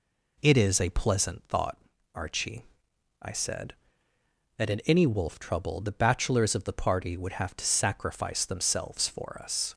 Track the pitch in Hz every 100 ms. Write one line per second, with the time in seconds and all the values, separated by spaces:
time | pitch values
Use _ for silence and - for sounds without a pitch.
0 | _ _ _ _ 147 131 98 95 90 -
1 | 113 98 - 85 _ 87 82 - _ _
2 | _ - 78 - - 110 - _ _ _
3 | _ _ - - - - - - _ _
4 | _ _ _ _ _ - 107 104 - 170
5 | 156 104 80 - - 85 85 85 101 -
6 | 113 127 - 123 110 107 - - - 92
7 | 92 87 92 - 95 - - - 101 -
8 | - - 90 90 - 87 - 90 - -
9 | - - - - - - -